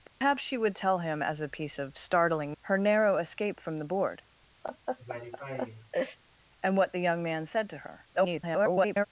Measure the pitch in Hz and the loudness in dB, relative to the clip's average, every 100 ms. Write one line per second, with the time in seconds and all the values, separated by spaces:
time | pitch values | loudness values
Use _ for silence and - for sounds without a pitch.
0 | - _ 277 277 - 254 220 190 190 185 | -20 _ 2 2 -2 0 0 2 2 2
1 | 165 151 160 151 147 - 151 - 139 - | 0 0 -2 -2 -6 -6 -6 -4 -6 -4
2 | - 180 170 160 147 151 - 196 202 214 | 2 4 4 2 -2 -8 0 2 4 4
3 | 214 170 170 - 208 - - 156 151 190 | 4 2 0 -2 -4 -4 -6 -6 -2 0
4 | 143 - _ _ _ _ - - - 254 | 0 -2 _ _ _ _ -12 -8 -8 -8
5 | - 120 120 - 139 131 247 110 - - | -8 -10 -10 -12 -8 -6 -6 -10 -6 -4
6 | - - _ _ _ _ 190 190 185 180 | -4 -6 _ _ _ _ 0 2 2 2
7 | 175 170 170 160 160 220 214 147 - 78 | 0 0 -2 -4 -2 -2 -2 -8 -14 -18
8 | - - 185 165 170 165 208 185 196 196 | -4 0 2 0 -2 2 2 4 2 2
9 | 202 | 0